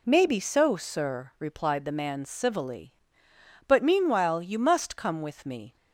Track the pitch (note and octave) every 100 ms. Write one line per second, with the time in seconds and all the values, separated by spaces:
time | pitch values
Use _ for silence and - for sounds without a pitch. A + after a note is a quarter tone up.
0 | - D#4+ F4+ G#3+ - C#4 D4+ F#3 - -
1 | C#3+ B2+ C3 _ D#3 - D#3 C#3+ C#3+ D3
2 | D3 C#3 C#3 - B3 G3 C3 A2+ - _
3 | _ _ _ _ - - - C4+ C#4+ F#4+
4 | F4+ G#3 F3 E3 F3 A3 C4+ E4+ - -
5 | G3 D#3+ D3+ - C#3 B2 G#2+ _ _